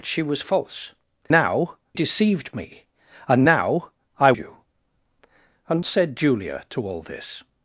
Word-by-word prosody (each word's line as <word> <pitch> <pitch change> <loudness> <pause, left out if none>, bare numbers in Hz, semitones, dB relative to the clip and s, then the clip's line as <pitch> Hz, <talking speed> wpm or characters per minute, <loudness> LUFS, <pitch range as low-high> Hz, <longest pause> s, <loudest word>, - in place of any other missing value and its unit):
She 165 - -2
was 145 -2 -3
false; 190 - -4 0.4
now - - +3 0.2
deceived 200 - +1
me, - - -13 0.4
and 130 0 +5
now 165 +1 +3 0.3
I 135 -1 +7
you." 110 - -13 1.1
And 165 +1 -1
said 170 - 0
Julia 130 -9 -1
to - - -6
all 80 - -8
this? - - -12
150 Hz, 125 wpm, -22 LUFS, 130-170 Hz, 1.1 s, I